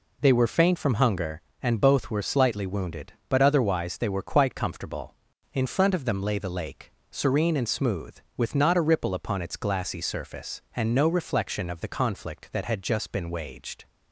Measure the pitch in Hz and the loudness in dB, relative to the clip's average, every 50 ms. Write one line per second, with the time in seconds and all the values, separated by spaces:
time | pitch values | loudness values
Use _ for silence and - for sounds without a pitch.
0 | _ _ _ _ - 139 127 117 120 113 - - 165 180 180 - - 139 117 104 | _ _ _ _ 4 4 6 6 4 2 4 2 4 4 2 2 0 0 2 4
1 | 131 117 101 - 85 78 78 78 _ _ _ _ - 123 117 104 113 135 139 135 | 2 2 2 0 -2 -4 -6 -10 _ _ _ _ -2 0 2 4 4 4 4 4
2 | - - 110 104 101 - - 139 131 127 107 101 101 92 92 101 92 87 78 78 | 0 -2 -4 -4 -4 -2 2 2 2 2 2 -2 -4 -2 -2 -2 -2 -2 -4 -8
3 | - - - _ _ _ 135 131 135 143 139 139 120 101 92 87 85 90 - - | -10 -12 -18 _ _ _ 2 4 6 6 6 6 4 2 2 0 -2 -4 -4 -4
4 | - 104 95 98 - - - 147 139 131 - - - 90 82 - - 78 76 73 | -2 -2 -2 -2 -4 2 2 2 2 2 0 -2 -4 -4 -4 -6 -8 -6 -6 -8
5 | - - _ _ _ _ _ _ _ _ _ 135 131 - - - 190 202 190 165 | -8 -8 _ _ _ _ _ _ _ _ _ -2 -2 0 2 2 2 2 2 0
6 | 131 123 101 98 95 104 104 101 98 92 87 90 80 73 69 _ - _ _ _ | 0 -2 -2 0 0 -2 -2 -2 -2 -4 -4 -4 -6 -6 -10 _ -20 _ _ _
7 | _ _ - - - 139 131 147 160 170 165 143 120 - - - 135 123 98 82 | _ _ -10 -2 0 2 2 2 2 2 0 0 -2 -2 -2 0 0 0 0 -2
8 | 64 - - - _ _ _ - 123 - - 139 143 160 180 185 156 151 165 - | -6 -10 -16 -20 _ _ _ -4 -4 0 2 2 2 4 4 2 4 4 2 2
9 | - 110 92 87 - - 104 95 87 82 - - - 104 98 92 90 - - 85 | 2 -2 -2 -2 -2 -4 -4 -4 -4 -6 -8 -4 -2 -2 0 0 -2 -6 -8 -8
10 | - - - 85 71 - - 80 - - - - _ _ _ 123 113 113 120 127 | -6 -6 -6 -6 -8 -8 -12 -12 -10 -12 -14 -14 _ _ _ -2 0 2 2 2
11 | 147 165 170 175 - - - 120 98 - - - 92 85 85 82 - - - - | 2 2 0 0 -2 0 -2 -2 -2 -2 -4 -4 -4 -4 -4 -6 -6 -8 -2 -2
12 | 131 117 - - - 85 78 _ - - - 104 92 - 113 98 - - 120 107 | -2 -2 -2 -4 -8 -10 -10 _ -14 -6 -6 -6 -2 -2 -4 -4 -2 -2 -2 -2
13 | - - - 101 87 85 85 85 78 65 64 62 - - - - - _ _ _ | -2 -4 -4 -4 -4 -2 -4 -6 -6 -8 -10 -12 -12 -14 -14 -14 -18 _ _ _
14 | _ _ | _ _